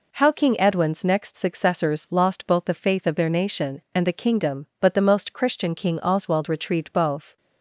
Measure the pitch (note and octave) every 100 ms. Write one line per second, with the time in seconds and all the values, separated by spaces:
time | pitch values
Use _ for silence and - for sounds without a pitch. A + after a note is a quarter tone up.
0 | _ - D4 D4 C#4+ A3+ G3 F#3+ D#3+ D#3+
1 | F3+ G3 - - F#3 - F#3 F3 D#3 D3+
2 | - F3+ F#3 F#3 - F3 - E3+ G3 F#3+
3 | F3 D#3 E3 E3+ G3 - C#3+ C3+ _ F#3
4 | F3 - A#3+ A3+ D#3 C#3 D3 _ F#3+ G3
5 | G3 G3+ - - B3+ - F3 E3 F3+ E3
6 | F3+ F#3+ - D#3 D#3 D#3 - E3+ - F3+
7 | D#3+ C#3+ - _ _ _